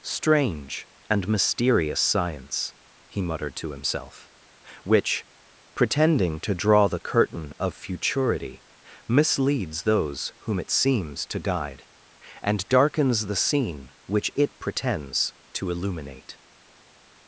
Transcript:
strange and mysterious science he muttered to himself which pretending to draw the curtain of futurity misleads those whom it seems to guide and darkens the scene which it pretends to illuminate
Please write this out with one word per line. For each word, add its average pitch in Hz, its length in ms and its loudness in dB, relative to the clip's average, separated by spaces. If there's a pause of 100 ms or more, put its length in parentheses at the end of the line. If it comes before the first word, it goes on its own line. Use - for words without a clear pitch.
strange 110 840 0 (220)
and 101 160 2
mysterious 101 720 2
science 80 720 -2 (340)
he - 140 -6
muttered 76 340 -4
to 78 160 -6
himself 69 600 -8 (520)
which - 440 2 (480)
pretending 120 640 2
to 101 160 -2
draw 104 320 6
the 85 120 -2
curtain 80 600 0
of 92 160 -2
futurity 87 880 -4 (440)
misleads 127 760 2
those 85 560 0
whom 101 200 -2
it - 120 -6
seems 92 560 0
to 101 120 -6
guide 80 460 -4 (560)
and 104 260 -2
darkens 127 600 2
the 98 80 -2
scene 85 560 -2 (160)
which 101 260 0
it 143 240 0
pretends 85 760 -4 (180)
to 92 160 -4
illuminate 87 720 -6 (880)